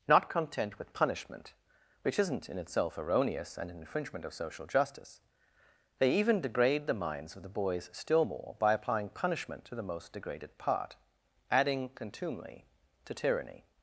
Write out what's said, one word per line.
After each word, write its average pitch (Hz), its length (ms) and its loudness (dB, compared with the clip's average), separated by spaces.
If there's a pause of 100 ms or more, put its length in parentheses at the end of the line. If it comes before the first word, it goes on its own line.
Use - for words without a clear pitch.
Not 156 220 8
content 127 480 -2
with - 160 -10
punishment, - 600 -2 (480)
which - 180 2
isn't 180 300 0
in 90 80 -4
itself 87 400 0
erroneous 85 600 0
and 87 120 -6
an 85 100 -12
infringement 90 460 -6
of 80 80 -8
social 80 320 -8
justice, - 560 -2 (800)
they 131 120 6
even 208 300 4
degrade 135 460 2
the 147 60 0
minds 80 420 -4
of 90 80 -12
the 95 60 -10
boys 95 440 -2
still 160 320 2
more 98 360 -4
by 107 140 6
applying 107 360 0
punishment - 560 -4
to - 100 -12
the 117 80 -6
most 87 300 -6
degraded 76 440 -8
part, - 380 -2 (560)
adding 135 440 2
contumely 113 720 -8 (380)
to - 100 -8
tyranny. 71 500 -2 (180)